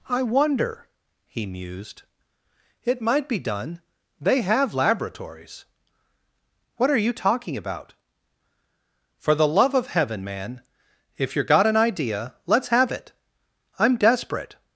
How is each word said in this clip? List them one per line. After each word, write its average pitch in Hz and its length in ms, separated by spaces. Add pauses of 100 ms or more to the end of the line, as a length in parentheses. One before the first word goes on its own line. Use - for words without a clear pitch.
"I 247 140
wonder..." 247 640 (380)
he 110 200
mused; 92 580 (800)
"it 247 180
might 269 280
be 214 100
done: 120 420 (380)
they 220 220
have 214 320
laboratories." 107 920 (1120)
"What 262 120
are 285 80
you 220 160
talking 202 420
about? 90 380 (1200)
For - 180
the 151 120
love 208 280
of 254 120
heaven, 110 360
man, 98 400 (540)
if 135 180
you're 143 100
got 175 220
an 220 100
idea, 131 580 (100)
let's 240 240
have 247 220
it. - 200 (680)
I'm 240 200
desperate." 208 580 (200)